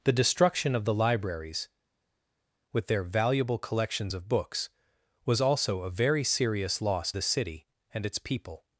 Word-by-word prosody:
The 135 - +4
destruction 145 +4 +4
of 115 -4 -1
the 110 -1 +2
libraries, 100 -8 -1 1.0
with - - -1
their 105 -3 +1
valuable 120 +6 +1
collections 110 -3 -2
of 95 +1 -8
books, - - -1 0.5
was 120 0 +2
also 130 -8 +2
a 95 - -6
very 135 +10 +2
serious 105 -7 +1
loss 95 -5 0
the 100 -1 -5
city 80 -3 -1 0.3
and 110 -1 -5
its 105 - -2
people. 90 - -7
110 Hz, 150 wpm, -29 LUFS, 95-125 Hz, 1.0 s, The